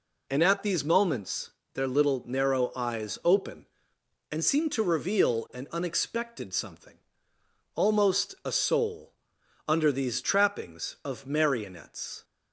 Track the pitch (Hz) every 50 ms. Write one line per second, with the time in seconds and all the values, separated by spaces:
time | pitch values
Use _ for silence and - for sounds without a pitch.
0 | _ _ _ _ _ _ 135 143 165 185 196 196 - 208 190 151 131 151 170 190
1 | 208 180 143 110 95 - - - - - _ _ _ _ _ 135 135 135 127 143
2 | 147 143 135 127 117 117 127 135 135 135 135 131 123 123 - 127 123 120 117 113
3 | 110 107 - - - 170 190 196 185 - 85 78 - _ _ _ _ _ _ _
4 | _ _ _ _ _ _ 156 160 156 - - 294 330 320 - - 214 180 165 147
5 | 123 180 214 208 165 131 117 113 110 - - 127 135 - - 170 180 170 - -
6 | - - - 233 233 233 - - 120 95 - - - 98 85 - - - - _
7 | _ _ _ _ _ _ _ _ _ _ _ _ _ _ _ - 185 214 214 208
8 | 208 196 180 - - - - _ _ 135 - - - - 165 143 120 104 90 80
9 | 76 - _ _ _ _ _ _ _ _ _ _ _ - 156 165 156 151 131 131
10 | 135 123 113 - - - - 101 101 101 - 123 98 87 82 82 - - - _
11 | _ 143 127 - - 131 143 151 156 147 135 117 104 95 90 82 - - _ -
12 | - - - - _ _ _ _ _ _